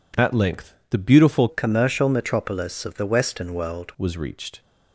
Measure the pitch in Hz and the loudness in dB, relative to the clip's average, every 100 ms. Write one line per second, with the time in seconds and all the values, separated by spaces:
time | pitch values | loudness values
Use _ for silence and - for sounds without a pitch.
0 | _ - 123 120 95 80 - _ _ 107 | _ -2 0 2 0 -2 -14 _ _ -4
1 | 95 143 151 - 117 - 117 110 127 - | 6 8 8 4 0 0 0 2 0 0
2 | 139 127 - 113 - 95 90 - 87 - | 0 0 -2 -4 -4 -6 -6 -8 -12 -8
3 | 101 117 - - 87 87 82 85 87 - | 0 0 0 -6 -8 -6 -6 -8 -12 -6
4 | 92 82 69 - - - _ _ _ | -4 -4 -8 -10 -16 -16 _ _ _